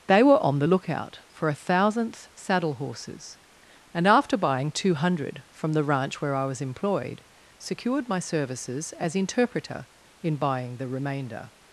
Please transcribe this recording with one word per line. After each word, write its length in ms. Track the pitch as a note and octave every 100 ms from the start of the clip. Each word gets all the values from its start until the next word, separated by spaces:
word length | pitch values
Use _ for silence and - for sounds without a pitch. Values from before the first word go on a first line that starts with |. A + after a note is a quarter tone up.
| -
They 160 | G3
were 160 | C#4 C#4
on 200 | C#3+ C#3+
the 80 |
lookout 540 | D3 F#3 - A2+ G#2+ - -
for 220 | - D#3
a 60 |
thousandth 760 | D3 - F3+ G#3 A3 A3+ - -
saddle 400 | - - F#3 E3
horses, 640 | B2 C3+ A#2 - - - - - - - - -
and 140 | E3+ F#3
after 300 | A#3 - A#3+
buying 340 | E3 C3 D3
two 240 | - G3
hundred 480 | D3+ F3 F3 C3+ - -
from 220 | - D#3+
the 100 | D#3
ranch 380 | D3 C#3 C#3 -
where 140 | D3
I 100 | C3+
was 160 | C3+ C3
employed, 640 | C3+ B2+ G3+ F3 - - - - - -
secured 500 | - F3+ A#3+ C4+ B3
my 120 | F#3
services 760 | - D#3+ C3+ B2+ - B2+ D#3+ -
as 160 | E3
interpreter 720 | F#3+ F#3+ - B3 D#3+ - - - - - _
in 140 | E3+ D3
buying 400 | C#3+ B2+ B2 A#2+
the 100 | B2+
remainder. 640 | C3 C#3+ C#3 B2+ A2 A2 - -